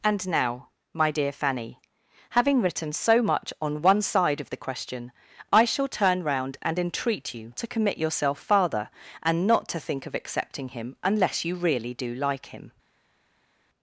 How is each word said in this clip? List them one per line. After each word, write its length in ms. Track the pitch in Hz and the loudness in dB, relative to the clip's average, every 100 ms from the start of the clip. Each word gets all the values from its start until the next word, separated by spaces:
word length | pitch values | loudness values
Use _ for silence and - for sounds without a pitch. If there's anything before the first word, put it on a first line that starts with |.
And 240 | 214 208 185 | 0 0 0
now 420 | 160 123 123 - _ _ | 0 0 -2 -12 _ _
my 180 | 160 156 | 0 2
dear 240 | 151 139 | 2 -2
Fanny, 480 | - 143 131 117 123 _ _ _ _ _ | 0 -2 -2 -6 -14 _ _ _ _ _
having 300 | 240 254 269 | 2 4 4
written 320 | 185 - 156 | 2 0 -6
so 280 | 160 - 233 | -2 4 4
much 320 | 214 156 - - | 4 0 -2 -4
on 200 | 151 151 | -4 2
one 200 | 165 202 | 4 4
side 380 | 202 196 170 139 | 2 2 2 0
of 100 | 135 | -4
the 140 | - | -6
question 480 | - 127 - 123 120 _ _ - - | -6 -8 -8 -10 -10 _ _ -20 2
I 140 | 208 | 4
shall 240 | 233 - 269 | 4 0 -4
turn 340 | - 190 180 | 2 2 2
round 340 | 160 135 131 135 | 0 -2 -2 -4
and 180 | 160 165 | -4 -2
entreat 560 | 175 - 240 190 - | -2 -2 -2 -4 -6
you 180 | 117 113 - | -12 -12 -10
to 80 | 226 | -6
commit 320 | 226 208 - | 0 0 0
yourself 400 | 156 - 143 143 | -4 0 -2 -2
farther, 500 | - 202 175 110 110 - - - | 2 2 4 0 -6 -12 -20 -4
and 240 | - 165 196 | 0 2 4
not 220 | 233 - | 2 2
to 120 | 165 | -6
think 260 | - 139 143 | -4 -4 -4
of 80 | |
accepting 540 | 135 - - - - 131 | -8 -4 -6 -6 -8 -8
him 280 | 120 117 - | -8 -8 -4
unless 420 | 190 214 185 - | -2 2 0 0
you 100 | 165 | -4
really 380 | 180 175 127 117 | 0 0 0 -2
do 220 | 120 123 | -6 -6
like 320 | 123 139 135 - | -2 -2 -4 -8
him. 260 | 117 110 _ _ _ _ _ _ _ _ _ _ _ | -16 -16 _ _ _ _ _ _ _ _ _ _ _